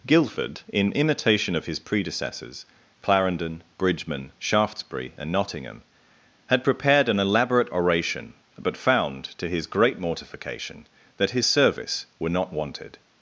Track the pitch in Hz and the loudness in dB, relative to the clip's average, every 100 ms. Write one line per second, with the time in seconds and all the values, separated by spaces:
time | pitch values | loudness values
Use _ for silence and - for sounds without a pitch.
0 | 123 160 127 - 62 76 - 101 101 - | 4 4 4 -2 -6 -8 -4 0 2 2
1 | 156 143 117 107 - 82 - 76 - 107 | 0 2 2 2 2 -2 -2 -8 -2 -2
2 | 85 - 64 - 60 67 - _ _ _ | -2 -6 -8 -8 -14 -16 -20 _ _ _
3 | - 98 95 87 82 82 _ - 92 85 | 2 4 4 0 -4 -8 _ -2 0 0
4 | - 69 69 _ - 107 107 - - 67 | -4 -8 -8 _ 0 2 2 -4 -10 -8
5 | 64 - 76 92 98 80 62 55 _ _ | -10 -8 -2 0 0 -6 -12 -16 _ _
6 | _ _ _ _ - 127 131 - 143 143 | _ _ _ _ -2 2 2 2 4 4
7 | 120 101 98 107 123 123 117 90 87 85 | 4 2 4 2 4 2 2 2 2 2
8 | 80 - 58 - _ - - 90 - 127 | 0 -6 -10 -20 _ -4 -4 0 2 2
9 | 78 67 - - 85 87 78 98 120 - | 0 -6 -14 -8 -4 -4 -2 2 2 2
10 | 87 78 - - - 58 - - - _ | -4 -4 -10 -12 -10 -10 -12 -14 -20 _
11 | _ _ 98 123 117 147 131 - - - | _ _ -2 0 0 4 4 2 -8 -8
12 | - _ 82 90 - 76 73 73 - - | -10 _ 0 0 0 -4 -6 -8 -16 -18
13 | _ _ | _ _